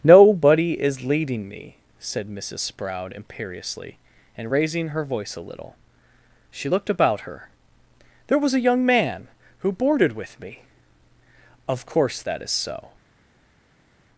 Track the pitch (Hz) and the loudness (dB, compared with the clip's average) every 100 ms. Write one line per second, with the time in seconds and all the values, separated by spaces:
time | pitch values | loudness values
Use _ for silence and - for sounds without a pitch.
0 | 147 185 202 190 147 160 170 - 143 131 | 10 10 10 8 4 4 2 -2 -2 -2
1 | 127 151 151 117 98 90 92 _ _ _ | -2 -2 -2 -6 -8 -14 -18 _ _ _
2 | - 117 104 101 - - - - 98 92 | -8 -8 -8 -10 -10 -8 -10 -8 -8 -8
3 | 95 101 104 - 101 90 - - 90 - | -10 -12 -16 -12 -12 -10 -12 -12 -14 -18
4 | _ _ _ - 113 139 156 165 160 151 | _ _ _ -14 -2 -2 0 -4 -4 -6
5 | 143 117 101 - 90 - - - _ _ | -4 -6 -6 -12 -14 -14 -16 -20 _ _
6 | _ _ _ _ _ - 139 190 - 185 | _ _ _ _ _ -10 -4 -2 -2 2
7 | 143 104 - 71 - _ _ _ _ _ | 2 0 -8 -16 -18 _ _ _ _ _
8 | - _ - 285 277 254 240 247 254 247 | -20 _ -2 0 2 2 2 2 2 2
9 | 147 90 110 _ _ _ 190 190 262 302 | 0 -6 -14 _ _ _ -6 0 0 2
10 | 160 110 95 - 95 - _ _ _ _ | 2 0 -12 -14 -18 -18 _ _ _ _
11 | _ _ _ - - - - 131 - 160 | _ _ _ -20 -20 -14 -6 -6 -2 0
12 | 131 - - 80 - - - 69 - - | 0 -2 -8 -8 -6 -8 -8 -12 -14 -20
13 | _ _ _ _ _ _ _ _ _ _ | _ _ _ _ _ _ _ _ _ _
14 | _ | _